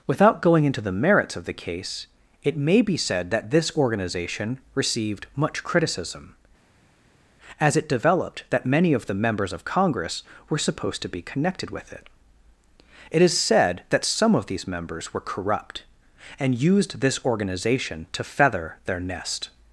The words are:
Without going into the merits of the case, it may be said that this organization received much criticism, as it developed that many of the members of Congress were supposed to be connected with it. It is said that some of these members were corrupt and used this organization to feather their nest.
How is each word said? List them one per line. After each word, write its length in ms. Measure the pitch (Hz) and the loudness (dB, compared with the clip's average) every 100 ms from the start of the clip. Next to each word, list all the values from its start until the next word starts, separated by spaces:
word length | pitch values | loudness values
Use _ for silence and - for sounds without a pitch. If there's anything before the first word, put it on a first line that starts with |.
| - | -4
Without 340 | 143 208 - | 6 6 6
going 240 | 180 165 | 4 4
into 160 | 147 123 | 4 0
the 100 | 104 | -2
merits 440 | 95 156 196 - | 0 2 2 2
of 100 | - | -6
the 80 | 87 | -8
case, 540 | 87 - 87 98 - - _ _ _ | -8 -8 -8 -8 -12 -14 _ _ _
it 140 | 147 156 | -4 0
may 240 | 143 208 | 4 4
be 160 | 214 160 | 4 -2
said 320 | - 92 90 | -2 -4 -2
that 220 | 110 107 | -4 2
this 200 | 156 160 156 | 0 0 0
organization 800 | 131 107 90 90 87 - 107 131 _ | 0 0 -2 -4 -6 -6 -6 -6 _
received 540 | - 123 123 107 98 - - | -4 -2 -2 -4 -6 -8 -2
much 260 | 151 - | -2 -2
criticism, 760 | - 170 160 - 85 76 82 _ _ _ _ _ _ _ _ _ _ _ - - | 0 0 0 -4 -10 -12 -18 _ _ _ _ _ _ _ _ _ _ _ -20 0
as 180 | 151 156 | 2 2
it 100 | 151 | 0
developed 560 | 127 151 180 95 - - | 2 4 2 0 -8 -2
that 160 | 131 127 | -2 2
many 260 | 143 180 | 4 4
of 140 | 127 - | 2 0
the 80 | |
members 400 | 98 113 104 95 | -2 0 0 -4
of 100 | 85 | -6
Congress 600 | - 185 190 117 80 - - - - | -4 0 2 0 -4 -8 -12 -20 -6
were 80 | 151 | -2
supposed 440 | - 160 101 - | -2 -2 -6 -4
to 80 | 101 | -8
be 120 | 90 | -8
connected 500 | - 135 170 185 - | -6 -4 -4 -4 -10
with 220 | - - | -10 -12
it. 140 | - - _ _ _ _ _ _ _ _ - - | -20 -20 _ _ _ _ _ _ _ _ -20 -2
It 100 | 160 | 4
is 160 | 175 - | 4 4
said 460 | - 220 95 90 - | 2 4 4 0 0
that 140 | 135 - | 0 0
some 300 | - 226 156 | 2 4 4
of 120 | 95 | 0
these 200 | 95 - | -6 -4
members 460 | 87 82 82 - | -6 -6 -10 -6
were 80 | 101 | -8
corrupt 600 | - - 95 104 - - - _ _ _ - - | -6 -6 -2 -2 -4 -18 -18 _ _ _ -20 -4
and 220 | 135 120 | -2 2
used 400 | 156 202 190 113 | 4 4 2 -2
this 240 | 135 - | -2 0
organization 840 | 139 110 98 92 110 127 - 80 82 | -2 -2 -2 -2 0 0 -2 -8 -10
to 120 | - | -10
feather 540 | 113 - 139 104 80 - - | -8 2 2 2 -8 -10 -6
their 140 | 90 | -4
nest. 500 | 90 85 - - - _ _ | -4 -8 -8 -8 -10 _ _